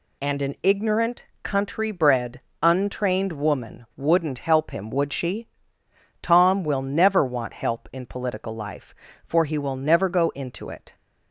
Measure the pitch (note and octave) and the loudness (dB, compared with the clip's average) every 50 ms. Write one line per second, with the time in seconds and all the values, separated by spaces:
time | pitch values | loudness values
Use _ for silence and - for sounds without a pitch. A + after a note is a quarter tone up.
0 | _ _ _ _ - C#3+ C#3+ C#3 C#3 C3+ - _ - F#3+ G3+ G3 G#3 A3 G#3+ A3 | _ _ _ _ -4 -4 -2 -2 -2 -4 -4 _ 2 2 2 2 0 0 0 0
1 | A3+ A#3 B3 - - _ _ _ - - G3+ G3 G3+ G3+ - - A3 A3 G3+ - | 0 -2 -4 -8 -16 _ _ _ -10 -2 -2 -2 -2 -2 -4 -6 -6 -6 -2 2
2 | E3 D3 C3+ B2 B2 B2 B2+ C3 _ _ _ _ - E3 E3+ F#3 G3 G3+ - - | 4 4 4 4 0 -6 -10 -14 _ _ _ _ 2 4 4 4 0 -2 -2 -2
3 | G#3+ F#3+ F#3 F#3 G3 G3 E3 C#3 C#3+ D#3 D3 C3+ A#2+ A2 G#2+ A2+ A#2 _ _ - | 0 0 2 2 0 -2 -4 -2 0 0 0 0 -4 -8 -12 -16 -18 _ _ -4
4 | C3+ D3 E3 F3+ E3+ D3+ C3 - - E3 D#3+ D#3+ D3+ - - G#2 G2+ A2 B2 C3+ | 2 2 4 4 4 2 0 -4 2 4 2 4 2 0 -8 -8 -6 -2 0 -2
5 | C#3+ C#3+ - - - E3+ F#3+ A3+ A#3 _ _ _ _ _ _ _ _ _ _ _ | 0 0 -2 -4 -2 -2 -4 -4 -8 _ _ _ _ _ _ _ _ _ _ _
6 | _ _ _ _ - - E3+ F3 F3+ F#3 F#3+ G3+ F3 D3+ C#3+ C3+ C3+ C3+ C#3 D#3 | _ _ _ _ 2 4 6 6 6 4 2 0 0 -2 -2 -2 -2 -2 2 4
7 | F3+ G3 F#3+ F#3 C#3+ B2+ B2 A#2+ A#2 - - - - B2+ A#2 - _ - - C3 | 4 4 4 4 0 2 -2 -6 -6 -6 -8 -4 -2 -2 -2 -2 _ -12 -10 -10
8 | B2+ _ - B2+ B2 B2+ A#2+ - - A2 A2+ A2+ G#2+ G#2 F#2 - - - - _ | -10 _ -8 -4 -4 -4 -4 -4 -8 -8 -6 -6 -6 -6 -8 -10 -14 -20 -20 _
9 | - - - _ _ _ - E3 D#3+ C#3 D3+ D3 C#3 C#3 C3+ C3 C3+ D3 E3 E3 | -20 -20 -20 _ _ _ 0 0 2 2 -2 -2 -2 -4 -4 -2 2 2 4 4
10 | F#3+ F3+ F3 F3+ E3+ E3 - - C3+ B2+ - - - - F2 - _ - _ _ | 2 0 2 0 0 0 -2 -6 -8 -8 -8 -10 -10 -10 -10 -10 _ -20 _ _
11 | _ _ _ _ _ _ | _ _ _ _ _ _